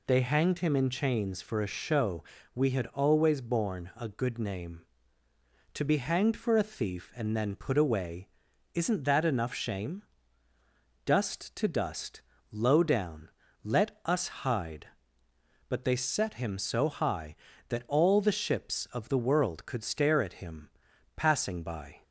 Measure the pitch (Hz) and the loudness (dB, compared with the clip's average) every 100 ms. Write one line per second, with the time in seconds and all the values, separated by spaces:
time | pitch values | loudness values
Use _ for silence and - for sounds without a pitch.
0 | - 131 120 151 175 175 170 139 131 - | 2 2 4 2 2 2 2 2 2 0
1 | 139 120 98 92 - 110 101 - - 151 | 0 0 -2 -6 -4 -2 -2 -6 0 0
2 | 110 85 - - - 120 135 127 117 - | 0 -4 -10 -20 -14 -2 0 0 -4 0
3 | 143 156 160 147 117 117 104 92 87 - | 2 4 4 2 0 0 0 -4 -10 -8
4 | 113 - 127 117 104 95 85 82 _ _ | -10 -2 -2 0 -4 -4 -8 -12 _ _
5 | _ _ _ _ _ _ _ - 143 151 | _ _ _ _ _ _ _ -4 0 0
6 | 123 170 220 220 - 220 208 - 101 90 | 2 4 4 2 2 2 2 -2 -4 -4
7 | - 123 110 110 104 95 - 135 151 107 | -10 -4 -2 0 -2 -4 0 2 4 2
8 | 87 87 95 _ _ _ _ - 170 196 | -2 -8 -12 _ _ _ _ -4 0 0
9 | 135 143 165 127 123 - - 95 110 190 | 2 2 2 0 -2 -4 -4 -4 -4 -8
10 | _ _ _ _ _ _ _ _ _ _ | _ _ _ _ _ _ _ _ _ _
11 | - 160 - - - - 208 131 85 - | 2 2 2 -10 -14 -4 -2 0 -2 -6
12 | - - _ _ _ 107 117 151 160 117 | -12 -16 _ _ _ 0 4 4 4 2
13 | 87 78 78 _ _ _ 104 135 214 - | 0 -8 -16 _ _ _ 0 2 0 -4
14 | - 175 - - 135 110 82 76 - _ | -2 -2 -4 -6 -2 -2 -4 -10 -16 _
15 | _ _ _ _ _ _ _ 127 127 127 | _ _ _ _ _ _ _ -2 0 0
16 | - - 214 - 120 98 - 117 151 - | -2 -2 -2 -2 -4 -4 -2 0 0 0
17 | 147 90 78 - - - _ 120 - 147 | -2 -2 -6 -16 -20 -20 _ -6 0 2
18 | 180 202 196 - - 113 - - - 123 | 4 4 2 -2 -2 -2 -2 -10 -6 -8
19 | 110 131 120 151 113 82 - 117 - - | -2 0 2 2 2 -2 -8 -8 -8 0
20 | 147 156 95 - 87 80 71 _ _ _ | 2 2 0 -6 -10 -10 -14 _ _ _
21 | _ - 156 147 - 90 82 80 73 - | _ 0 2 2 -2 -4 -4 -8 -10 -18
22 | _ | _